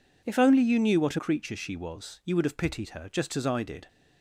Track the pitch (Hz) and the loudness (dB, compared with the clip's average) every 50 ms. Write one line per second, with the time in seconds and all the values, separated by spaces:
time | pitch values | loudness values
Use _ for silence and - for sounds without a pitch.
0 | _ _ _ _ _ 233 214 247 254 269 269 262 247 233 240 233 220 214 202 170 | _ _ _ _ _ -4 2 4 6 8 8 6 6 4 2 4 4 4 4 4
1 | 151 147 - 165 - - 156 - - - 113 - - - 95 85 87 85 82 95 | 4 2 0 -2 -2 -2 -2 -2 -2 -8 -10 -10 -8 -10 -8 -8 -8 -10 -10 -10
2 | - - - - _ 175 180 175 151 143 - - 170 156 - - 104 - - - | -14 -18 -18 -14 _ -2 0 0 0 0 -2 -4 -6 -4 -4 -6 -10 -10 -10 -14
3 | 82 101 - 175 156 - - 143 123 135 123 120 110 - 76 - - _ _ _ | -14 -6 -6 -6 -4 -4 -6 -4 -2 -2 -2 -2 -4 -6 -10 -14 -16 _ _ _
4 | _ _ _ _ | _ _ _ _